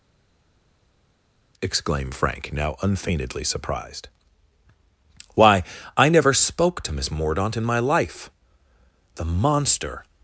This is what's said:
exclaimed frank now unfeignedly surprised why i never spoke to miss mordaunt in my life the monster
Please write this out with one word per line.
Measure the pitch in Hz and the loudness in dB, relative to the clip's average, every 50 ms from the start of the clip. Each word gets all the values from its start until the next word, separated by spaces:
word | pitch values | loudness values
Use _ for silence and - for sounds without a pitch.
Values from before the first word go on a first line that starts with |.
| _ _ _ _ _ _ _ _ _ _ _ _ _ _ _ _ _ _ _ _ _ _ _ _ _ _ _ _ _ _ _ _ | _ _ _ _ _ _ _ _ _ _ _ _ _ _ _ _ _ _ _ _ _ _ _ _ _ _ _ _ _ _ _ _
exclaimed | - - - - - - 76 69 67 65 65 | -6 -4 -4 -4 -2 -2 -2 -2 -4 -6 -4
frank | - - 67 - - - - | -2 -2 -4 -4 -6 -12 -10
now | - 73 73 76 76 - | -6 -4 -4 -4 -4 -2
unfeignedly | - 98 98 92 - - 90 76 71 64 - - - | -2 -2 -2 -2 -2 -2 -2 -2 -4 -6 -8 -6 -6
surprised | - - 65 - - 71 - - - - - - - _ _ _ _ _ _ _ _ _ _ _ - _ _ _ _ _ _ _ _ _ - - _ - | -6 -6 -6 -6 -6 -6 -6 -8 -12 -16 -18 -18 -18 _ _ _ _ _ _ _ _ _ _ _ -20 _ _ _ _ _ _ _ _ _ -20 -20 _ 6
why | - 107 107 101 92 90 - - - - - - | 8 8 8 8 6 2 -6 -14 -18 -18 -4 2
i | - 131 151 | 4 4 6
never | 170 160 127 135 131 | 6 6 6 4 2
spoke | - - - - - 170 180 175 - | 2 0 0 0 0 0 0 0 -4
to | - - | -8 -6
miss | 78 69 67 - | -6 -6 -6 -6
mordaunt | 76 76 78 78 80 95 95 110 113 | -4 -2 -2 -2 0 0 -2 -2 -2
in | 117 110 | -2 -2
my | 117 117 120 | 0 0 0
life | 120 135 156 165 117 - - - - - _ _ _ _ _ _ _ _ _ _ _ _ _ _ _ _ _ | 0 0 0 0 0 -2 -6 -18 -20 -20 _ _ _ _ _ _ _ _ _ _ _ _ _ _ _ _ _
the | - 82 | -6 -4
monster | 82 85 90 120 147 147 147 143 - - - 78 71 - - - _ _ _ | -2 0 2 2 2 2 2 2 0 -2 -2 -4 -10 -10 -12 -16 _ _ _